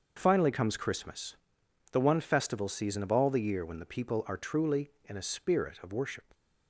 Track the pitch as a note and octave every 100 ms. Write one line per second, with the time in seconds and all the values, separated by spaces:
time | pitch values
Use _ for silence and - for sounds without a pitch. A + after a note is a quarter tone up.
0 | _ - F#3 G3 D3+ - A2+ - - F#2+
1 | - - - - _ _ _ _ _ C3
2 | C3+ D#3+ - D3 - G#2+ G2+ - G#2 G2+
3 | G2 A2+ C#3 C3 G#2 G2 E2 E2 E2+ -
4 | A#2+ A2+ - F#2+ - D3+ D#3+ C#3+ C#3+ _
5 | - G2+ - - - E3 C#2+ - F2+ G#2
6 | C3+ - _ _ _ _